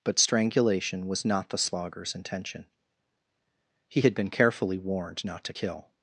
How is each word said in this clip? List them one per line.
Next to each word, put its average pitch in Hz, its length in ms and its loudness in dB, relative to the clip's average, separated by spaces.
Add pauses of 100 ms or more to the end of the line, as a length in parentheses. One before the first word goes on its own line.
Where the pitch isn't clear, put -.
But - 160 0
strangulation 110 880 2
was 95 160 -4
not 98 260 0
the 98 80 -4
Slogger's 90 580 -6
intention. 92 520 -10 (1200)
He - 140 2
had 127 160 6
been 98 160 -2
carefully 110 460 2
warned 92 480 -6
not 87 220 -8
to - 80 -8
kill. 85 380 -8 (140)